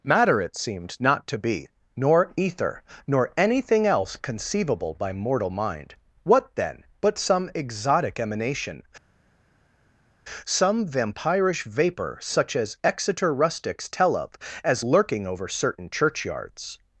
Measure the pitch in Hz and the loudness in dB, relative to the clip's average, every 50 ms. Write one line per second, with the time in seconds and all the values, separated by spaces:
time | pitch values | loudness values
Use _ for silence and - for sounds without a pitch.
0 | - 135 151 208 247 208 143 107 90 80 - - - 120 101 90 87 87 - _ | 4 4 4 6 6 6 4 4 2 -2 -4 -6 -6 -6 -6 -6 -8 -12 -6 _
1 | 123 135 143 - - - 139 110 98 117 107 78 67 - _ _ _ _ _ 120 | 4 4 4 4 0 -6 -8 -4 -2 -2 -2 -2 -6 -12 _ _ _ _ _ 0
2 | 131 143 160 170 185 180 - - 185 180 - - 104 78 - - _ _ - - | 2 4 4 4 4 2 -2 -2 -2 -2 -2 -2 -2 -2 -2 -6 _ _ -20 -14
3 | - - 139 135 120 - - - 185 214 247 269 - - 226 220 214 208 170 104 | -4 0 2 2 2 0 2 2 2 2 2 0 2 2 2 4 4 4 2 2
4 | 95 - - - - - 117 107 - - - 202 202 147 117 85 87 80 80 - | 0 -2 -8 -10 -8 -8 -8 -8 -6 -2 -2 0 0 0 0 -2 -2 -6 -4 -4
5 | 101 95 95 95 101 123 135 123 101 90 92 98 107 104 85 76 69 - - _ | -6 -4 -4 -4 -2 -2 0 0 0 -2 -2 -2 -4 -4 -4 -8 -12 -16 -20 _
6 | _ _ _ _ _ 165 226 262 254 - _ - 92 78 64 - - _ _ _ | _ _ _ _ _ 4 4 4 4 0 _ -4 -4 -4 -4 -10 -20 _ _ _
7 | - 208 208 - - - 190 180 185 180 - 165 143 120 113 104 104 139 143 175 | 0 0 0 0 0 2 2 2 2 -4 -6 -6 -6 -6 -8 -4 0 2 2 2
8 | 156 104 - - 117 107 107 107 113 127 143 - - 98 82 64 - _ _ - | 2 -2 -4 -4 -4 -4 -2 -2 -2 -2 -4 -4 -6 -8 -10 -14 -18 _ _ -20
9 | _ _ _ _ _ _ _ _ _ _ _ _ _ _ _ _ _ _ _ _ | _ _ _ _ _ _ _ _ _ _ _ _ _ _ _ _ _ _ _ _
10 | _ _ _ _ _ - - - - - - - 190 190 214 233 220 170 131 131 | _ _ _ _ _ -18 -18 -14 -8 -4 2 2 4 4 4 0 -2 0 0 0
11 | 117 107 104 - - 156 175 196 190 185 175 - - 110 104 123 165 180 175 - | 0 0 -4 -4 -2 0 2 2 2 0 0 -2 -8 -6 0 0 0 0 0 -2
12 | 92 71 62 - - - - 156 139 - - 131 113 101 - _ - 180 190 - | -6 -6 -6 -8 -10 -2 0 0 0 2 0 -2 -2 -2 -6 _ 0 0 0 0
13 | - - 185 - 196 170 143 127 151 165 - - - 104 87 - - - - - | -4 -4 -2 0 0 0 2 2 2 0 0 -4 -6 -6 -6 -6 -10 -12 0 2
14 | 185 180 127 82 69 - - - - - - - - 165 131 113 120 120 143 190 | 4 4 4 0 -4 -8 -12 -16 -16 -14 -14 -4 0 0 0 0 2 4 4 4
15 | 208 - 127 107 98 92 92 90 95 87 - - - 127 - - 90 90 - - | 4 2 -2 -2 -2 -4 -4 -6 -6 -6 -4 -2 -2 -2 -2 -4 -12 -10 0 2
16 | 151 156 - - - 92 78 64 52 - _ - - - - _ _ _ _ _ | 2 2 2 -2 -6 -6 -6 -6 -8 -10 _ -16 -14 -14 -16 _ _ _ _ _